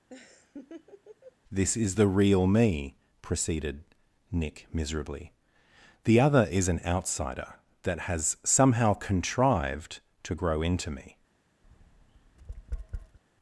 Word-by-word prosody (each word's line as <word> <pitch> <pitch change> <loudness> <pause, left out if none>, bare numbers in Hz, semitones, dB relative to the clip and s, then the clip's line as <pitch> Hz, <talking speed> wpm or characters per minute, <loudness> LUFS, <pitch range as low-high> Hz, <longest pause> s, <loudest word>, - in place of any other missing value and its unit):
"This 95 +2 0
is 110 -5 -1
the 105 +1 +4
real 100 -1 +4
me," 95 - +2 0.2
proceeded 80 -3 -4 0.5
Nick 80 -4 -6
miserably. 75 -3 -7 0.7
"The 115 +1 +6
other 140 -3 +6
is 95 -1 -1
an 85 -2 -1
outsider, 90 +2 -4 0.3
that - - -4
has 80 -3 -1
somehow 120 -6 +5
contrived 90 - -1 0.2
to - - -7
grow 80 -3 -2
into 85 0 -3
me. 65 -3 -15
90 Hz, 95 wpm, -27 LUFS, 80-105 Hz, 0.7 s, The